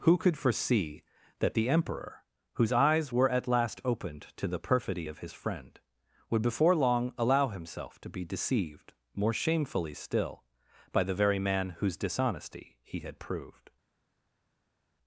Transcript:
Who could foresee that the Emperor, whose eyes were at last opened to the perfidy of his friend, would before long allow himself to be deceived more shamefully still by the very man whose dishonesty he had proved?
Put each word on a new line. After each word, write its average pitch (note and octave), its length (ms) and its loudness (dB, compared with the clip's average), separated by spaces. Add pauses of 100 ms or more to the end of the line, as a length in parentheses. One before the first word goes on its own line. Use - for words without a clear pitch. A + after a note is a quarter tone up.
Who F3 160 6
could F3 180 2
foresee F#2+ 680 0 (360)
that - 140 0
the A2+ 160 2
Emperor, - 560 -2 (280)
whose A2+ 180 2
eyes C#3+ 420 2
were B2 180 4
at B2 200 0
last A#2+ 340 0
opened F2 440 -4 (100)
to G2 100 -4
the F2 120 -2
perfidy F2 500 0
of D2+ 120 -10
his - 140 -10
friend, D#2 460 -8 (500)
would A2+ 140 2
before D#3 320 4
long B2 420 2
allow C3 300 2
himself F2 540 -10
to - 80 -12
be F#2 140 -6
deceived F2 680 -4 (220)
more G#2+ 180 0
shamefully G#2+ 600 -2
still - 480 -4 (500)
by F#2+ 100 2
the F#2 120 0
very G2+ 240 4
man F#2+ 400 0
whose F#2+ 180 0
dishonesty F#2+ 880 -4
he - 160 -8
had D2+ 200 -10
proved? D2+ 520 -10 (1400)